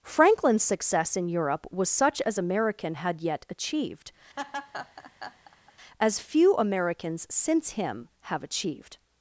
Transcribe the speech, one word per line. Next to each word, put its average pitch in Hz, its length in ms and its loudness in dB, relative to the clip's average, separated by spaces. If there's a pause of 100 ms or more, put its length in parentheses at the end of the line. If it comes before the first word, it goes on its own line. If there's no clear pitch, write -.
Franklin's 311 600 4
success - 520 0
in 175 140 -2
Europe 160 420 -2
was 180 180 0
such - 320 2
as 208 180 -2
American 185 560 -2
had 165 260 -4
yet 160 300 -4
achieved, - 600 -6 (1900)
as 220 200 2
few 349 360 4
Americans 175 720 -2
since - 420 2
him 120 380 -6 (140)
have 147 200 -6
achieved. - 540 -8 (240)